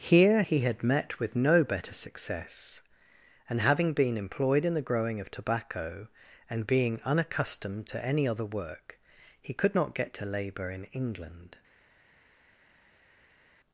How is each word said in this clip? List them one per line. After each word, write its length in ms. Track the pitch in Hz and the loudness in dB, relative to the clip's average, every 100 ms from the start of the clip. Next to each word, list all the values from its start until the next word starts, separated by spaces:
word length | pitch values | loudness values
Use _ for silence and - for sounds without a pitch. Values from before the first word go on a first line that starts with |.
Here 380 | - 170 190 220 | 8 8 8 6
he 220 | 185 147 | 4 2
had 240 | 123 107 | 2 2
met 340 | 120 143 - - | 2 2 0 -4
with 160 | 113 | -2
no 300 | 120 135 175 | 2 4 4
better 280 | 139 95 - | 4 -2 -4
success; 880 | - - - - 87 - - - - _ _ _ _ _ _ - | -10 -10 -10 -6 -6 -8 -14 -14 -16 _ _ _ _ _ _ -6
and 120 | 117 | 0
having 320 | 110 143 170 | 4 4 2
been 240 | 147 127 113 | 2 2 0
employed 480 | 98 - 131 143 | -6 -2 2 2
in 100 | 170 | 2
the 120 | 165 131 | -2 0
growing 320 | 117 113 107 | 0 0 -4
of 100 | 95 | -8
tobacco, 760 | - 113 113 - - 82 87 107 _ - - _ | -8 -4 -4 -4 -8 -8 -10 -16 _ -20 -20 _
and 160 | 113 | -6
being 360 | 104 131 120 113 | 0 2 2 -2
unaccustomed 880 | - 156 165 - - - 101 101 104 | 0 0 0 -4 -4 -4 -8 -8 -8
to 200 | 113 123 | -6 -2
any 220 | 151 135 | 0 0
other 160 | 110 | -2
work, 560 | 107 107 80 - - - _ - - _ | -4 -4 -6 -12 -16 -20 _ -20 -20 _
he 140 | - | -10
could 240 | 120 196 | 0 2
not 180 | - - | 2 0
get 220 | - - | -2 -6
to 100 | - | -6
labour 460 | 101 101 98 95 92 | -4 -4 -4 -6 -6
in 140 | 95 | -6
England. 720 | 98 131 127 92 80 85 87 - _ _ _ _ _ _ _ _ _ _ _ _ _ _ _ _ _ _ _ _ _ | -8 -6 -4 -6 -12 -14 -20 -20 _ _ _ _ _ _ _ _ _ _ _ _ _ _ _ _ _ _ _ _ _